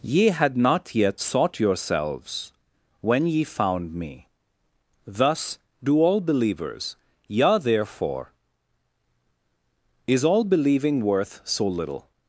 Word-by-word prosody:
"Ye 180 - +3
had 145 - +1
not 125 +9 +2
yet 100 -3 +1
sought - - 0
yourselves 75 0 -2 0.5
when 120 +9 +2
ye 155 -2 +1
found 90 - -3
me. 80 -7 -11 0.8
Thus 135 +10 0 0.2
do 145 +2 +3
all 185 +6 +4
believers; 130 - -2 0.3
yea 120 - +4
therefore 105 - -2 1.8
is 130 +2 +3
all 200 +8 +4
believing 145 - +2
worth 100 -1 -1
so 100 - -1
little. 80 -6 -6
130 Hz, 105 wpm, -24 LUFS, 100-155 Hz, 1.8 s, all